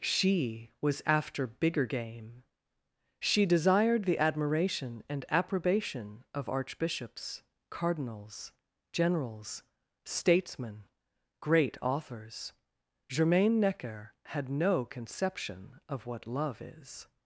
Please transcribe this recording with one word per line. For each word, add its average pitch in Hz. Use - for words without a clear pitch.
She 123
was 147
after 151
bigger 160
game 117
she 208
desired 190
the 175
admiration 151
and 143
approbation 165
of 139
archbishops, -
cardinals, 123
generals, 143
statesmen, 123
great 156
authors. 127
Germaine 180
Necker 117
had 143
no 147
conception 110
of 127
what 120
love 127
is. -